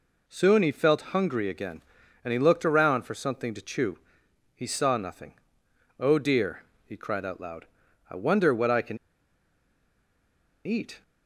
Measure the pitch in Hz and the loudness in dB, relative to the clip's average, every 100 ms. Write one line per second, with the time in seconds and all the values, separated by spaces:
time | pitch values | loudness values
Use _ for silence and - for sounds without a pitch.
0 | _ _ _ - 185 214 165 - 160 151 | _ _ _ 0 4 4 2 2 2 2
1 | - 190 185 123 101 87 98 80 _ _ | 0 -2 0 -2 -4 -6 -8 -10 _ _
2 | _ _ 123 120 151 170 170 151 156 127 | _ _ -4 2 4 4 2 4 4 2
3 | - 110 139 123 123 104 - - 113 80 | -4 -8 -6 -6 -8 -8 -8 -4 -2 -4
4 | _ _ _ _ _ _ 123 - 139 120 | _ _ _ _ _ _ -10 -2 0 0
5 | 92 - 76 _ _ _ _ _ _ - | -4 -12 -20 _ _ _ _ _ _ -4
6 | 131 156 135 131 95 - _ _ _ 107 | 2 2 4 2 0 -6 _ _ _ -14
7 | - 101 95 90 90 82 - _ _ _ | -6 -6 -6 -8 -10 -12 -18 _ _ _
8 | _ 90 117 208 175 113 120 120 - 110 | _ -6 0 2 2 2 2 0 -2 -12
9 | _ _ _ _ _ _ _ _ _ _ | _ _ _ _ _ _ _ _ _ _
10 | _ _ _ _ _ _ - 220 - - | _ _ _ _ _ _ -6 -4 -6 -16
11 | _ _ | _ _